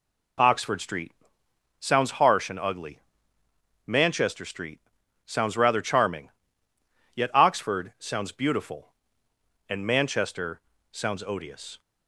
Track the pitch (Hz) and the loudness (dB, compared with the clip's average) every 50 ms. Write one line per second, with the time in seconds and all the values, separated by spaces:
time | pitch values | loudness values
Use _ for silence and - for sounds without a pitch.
0 | _ _ _ _ _ _ _ - 123 123 120 - - - 104 92 - - 101 90 | _ _ _ _ _ _ _ 4 6 6 6 4 0 -4 -4 -6 -6 -8 -8 -8
1 | 82 - _ _ _ _ _ _ _ _ _ _ _ _ _ _ - - 143 135 | -8 -10 _ _ _ _ _ _ _ _ _ _ _ _ _ _ -2 2 2 4
2 | 131 123 - - 147 131 110 95 - - 95 92 90 98 95 90 80 76 76 _ | 2 2 0 4 6 6 6 4 0 -4 -8 -6 -4 -6 -6 -6 -10 -12 -14 _
3 | _ _ _ _ _ _ _ _ _ _ _ _ _ _ _ _ _ - 110 135 | _ _ _ _ _ _ _ _ _ _ _ _ _ _ _ _ _ -2 2 2
4 | 156 170 - - 123 101 - - 95 - - - 90 78 78 _ _ _ _ _ | 2 2 2 0 -2 -2 -2 -8 -14 -14 -10 -12 -12 -12 -12 _ _ _ _ _
5 | _ _ _ _ _ - - 120 113 107 101 117 120 120 113 107 95 - - 131 | _ _ _ _ _ -6 -2 -2 -2 0 2 4 4 4 4 2 -2 2 4 4
6 | 117 95 85 78 69 - _ _ _ _ _ _ _ _ _ _ _ _ _ _ | 4 2 0 -6 -14 -18 _ _ _ _ _ _ _ _ _ _ _ _ _ _
7 | _ _ _ 123 120 123 - 139 156 185 180 - - 113 101 92 90 95 _ _ | _ _ _ -4 -4 2 4 6 6 6 4 0 -4 -4 -4 -4 -4 -8 _ _
8 | - - 131 110 101 95 - - 131 147 143 104 - - - 73 - _ _ _ | -10 -6 -6 -4 -6 -6 -6 -4 -2 0 0 -2 -4 -6 -14 -14 -14 _ _ _
9 | _ _ _ _ _ _ _ _ _ _ _ _ _ - 101 98 98 107 123 135 | _ _ _ _ _ _ _ _ _ _ _ _ _ -8 -8 -6 -2 0 0 0
10 | 143 139 - 117 101 - - - 90 85 78 _ _ _ _ _ _ _ - - | 0 0 -2 -2 -2 -4 -4 -8 -8 -8 -8 _ _ _ _ _ _ _ -12 -6
11 | - 110 101 90 - 95 101 92 85 71 69 - - - - _ _ _ _ _ | -6 -6 -6 -6 -6 -8 -8 -8 -8 -12 -16 -16 -18 -18 -18 _ _ _ _ _
12 | _ | _